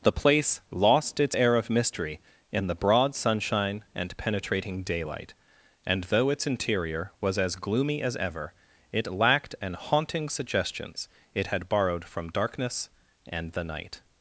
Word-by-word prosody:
The - - +7
place 145 -7 +4
lost 105 +14 +4
its 145 -1 +3
air 120 -1 +5
of 115 - 0
mystery 115 -10 0 0.3
in 95 - 0
the 85 - -1
broad 120 +10 +4
sunshine 105 -2 0
and 90 0 -5
penetrating 95 -3 -2
daylight, 85 -4 -5 0.5
and 95 0 +1
though 125 +8 +3
its 145 +1 0
interior 95 - -1
was 95 -2 0
as 95 -2 +1
gloomy 135 +10 -1
as 125 -2 -1
ever, - - -5 0.4
it 110 +2 -1
lacked 115 +9 +4
an 95 -3 -5
haunting 150 - 0
suggestions 145 -3 -3 0.2
it 95 - -1
had 95 -2 -3
borrowed 90 -5 +1
from 85 -1 -8
darkness 125 - -2 0.4
and 85 -1 -6
the 90 - -3
night. 80 -2 -9
100 Hz, 150 wpm, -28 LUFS, 90-125 Hz, 0.5 s, The